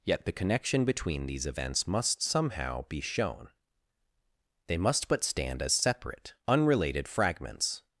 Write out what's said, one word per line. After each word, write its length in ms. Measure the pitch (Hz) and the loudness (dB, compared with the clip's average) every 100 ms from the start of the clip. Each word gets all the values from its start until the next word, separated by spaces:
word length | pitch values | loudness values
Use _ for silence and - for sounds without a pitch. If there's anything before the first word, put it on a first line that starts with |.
Yet 220 | - 85 | 0 0
the 60 | - | -2
connection 540 | - 95 117 - 135 | -2 0 0 0 2
between 420 | 127 127 90 73 67 | 2 0 -2 -2 -4
these 180 | 67 | -4
events 420 | 71 67 65 65 - | -4 -4 -2 -2 0
must 340 | 101 - - | 0 0 0
somehow 640 | - 160 156 - 127 123 - | 0 0 0 -2 -4 -6 -6
be 120 | 151 | -6
shown. 480 | - - 98 - - _ _ _ _ _ _ _ _ _ _ _ - | -4 -2 -2 -4 -14 _ _ _ _ _ _ _ _ _ _ _ -2
They 100 | 85 | 2
must 300 | 101 147 - | 2 2 0
but 160 | 147 | -2
stand 380 | - - 65 65 | 0 -2 -4 -4
as 120 | 135 | 0
separate, 600 | - 127 123 - - - - - | 2 2 0 -6 -12 -18 -8 2
unrelated 600 | 139 151 131 76 67 67 | 4 6 4 2 0 -2
fragments. 760 | - 95 80 58 50 - - _ _ | 2 2 0 -10 -4 -4 -4 _ _